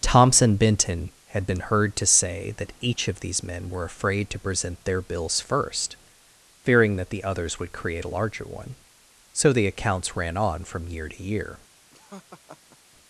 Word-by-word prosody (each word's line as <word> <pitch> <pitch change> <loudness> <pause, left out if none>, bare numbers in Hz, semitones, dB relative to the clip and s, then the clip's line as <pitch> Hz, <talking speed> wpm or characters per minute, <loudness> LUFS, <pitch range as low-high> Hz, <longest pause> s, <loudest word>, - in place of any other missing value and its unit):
Thompson 125 -4 +7
Benton 100 -5 +2 0.2
had 100 -4 -5
been 90 -2 -3
heard 105 +1 +1
to - - -2
say 95 +1 +5
that - - -9
each 120 -1 -1
of 95 - -5
these 90 +4 -2
men 90 -2 -10
were 90 -1 -6
afraid 100 +3 -3
to - - -8
present 90 -2 -4
their 95 -1 -2
bills 85 -3 -2
first, - - -2 0.7
fearing 115 -5 +5
that 90 0 -7
the 100 -4 -8
others 90 -4 -4
would 90 -1 -8
create 85 0 -7
a 90 - -8
larger 105 +5 -4
one; - - -14 0.6
so 150 - +5
the 115 -5 +2
accounts 95 -1 -3
ran 85 0 -4
on 105 -3 -2
from 85 -3 -10
year 80 -3 -9
to 95 - -15
year. 100 +1 -6
95 Hz, 170 wpm, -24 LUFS, 90-105 Hz, 0.7 s, Thompson